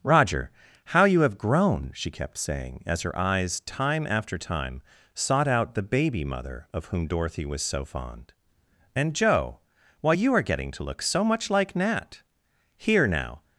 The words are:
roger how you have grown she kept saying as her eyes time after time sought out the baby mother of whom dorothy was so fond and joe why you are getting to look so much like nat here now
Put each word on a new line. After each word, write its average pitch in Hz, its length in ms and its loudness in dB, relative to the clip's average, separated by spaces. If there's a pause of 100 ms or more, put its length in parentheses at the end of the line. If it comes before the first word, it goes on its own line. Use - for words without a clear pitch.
roger 87 480 4 (340)
how 175 180 4
you 185 180 6
have 113 160 4
grown 107 560 2
she - 160 -6
kept - 280 -8
saying 65 480 -6
as 85 180 -2
her - 140 -6
eyes 92 440 -2
time 151 460 -4
after 104 300 -2
time 67 440 -6 (320)
sought 139 340 0
out 120 280 0
the 107 80 -2
baby 127 420 0
mother 64 480 -8
of 80 120 -6
whom 85 220 -2
dorothy 82 380 -2
was 71 160 -6
so 69 240 -4
fond 60 500 -12 (640)
and 151 200 -2
joe 101 440 2 (420)
why 156 120 4
you 214 240 4
are 180 80 4
getting 67 300 -2
to - 100 -10
look 71 180 -6
so 190 240 0
much 220 240 0
like 196 260 0
nat 185 460 -2 (560)
here 196 300 4
now 64 340 -2 (180)